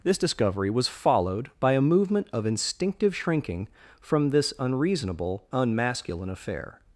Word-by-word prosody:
This 190 +1 +3
discovery 100 - 0
was 125 +2 +2
followed 95 - +1
by 130 0 +4
a 135 - +3
movement 195 +7 +3
of 115 -2 -2
instinctive 190 - 0
shrinking 110 - -3 0.3
from 145 -2 +1
this 145 0 +3
unreasonable 125 - -2
unmasculine 120 -7 -1
affair. 95 -1 -9
130 Hz, 130 wpm, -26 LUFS, 100-160 Hz, 0.3 s, by